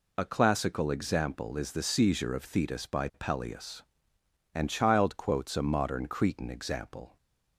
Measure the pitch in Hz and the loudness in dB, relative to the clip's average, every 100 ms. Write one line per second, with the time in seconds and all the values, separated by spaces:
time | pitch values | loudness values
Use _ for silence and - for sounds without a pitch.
0 | _ - 92 - 113 104 92 - 76 71 | _ -6 -4 4 4 4 0 0 0 -2
1 | - 85 76 - 55 71 71 80 - - | 0 0 0 -4 -6 -4 -4 -4 -2 4
2 | 107 85 60 65 - 95 73 64 - 71 | 4 4 0 -4 -2 -2 -2 -4 -4 -2
3 | 71 _ - 69 60 53 - - _ _ | -2 _ -4 -2 -4 -10 -12 -14 _ _
4 | _ _ _ _ _ 80 76 - 110 110 | _ _ _ _ _ -2 -2 2 4 6
5 | 98 - - 71 - - 73 76 67 65 | 4 0 0 0 0 -2 2 2 0 -2
6 | 65 - 101 - 60 62 - 65 53 - | -6 0 0 0 -10 -8 -6 -6 -6 -14
7 | 62 _ _ _ _ | -16 _ _ _ _